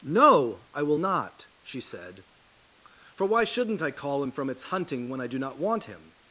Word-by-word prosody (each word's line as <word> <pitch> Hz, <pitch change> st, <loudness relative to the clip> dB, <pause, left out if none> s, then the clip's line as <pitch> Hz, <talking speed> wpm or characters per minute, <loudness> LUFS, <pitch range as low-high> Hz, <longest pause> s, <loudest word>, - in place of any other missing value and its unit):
"No, -, -, +6 dB
I 145 Hz, -, -2 dB
will 150 Hz, 0 st, +2 dB
not," 180 Hz, +3 st, -2 dB
she -, -, -10 dB
said; -, -, -9 dB, 0.9 s
"for 195 Hz, -, 0 dB
why 225 Hz, +2 st, +4 dB
shouldn't 225 Hz, -4 st, +1 dB
I 145 Hz, -, 0 dB
call 140 Hz, +1 st, -4 dB
him 135 Hz, -2 st, -4 dB
from 135 Hz, 0 st, -5 dB
its 130 Hz, -, -6 dB
hunting 145 Hz, -10 st, -4 dB
when 130 Hz, 0 st, -6 dB
I 125 Hz, -, -5 dB
do 130 Hz, +2 st, -6 dB
not 135 Hz, 0 st, -6 dB
want 210 Hz, +7 st, -1 dB
him?" 80 Hz, -6 st, -18 dB
145 Hz, 200 wpm, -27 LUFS, 130-195 Hz, 0.9 s, No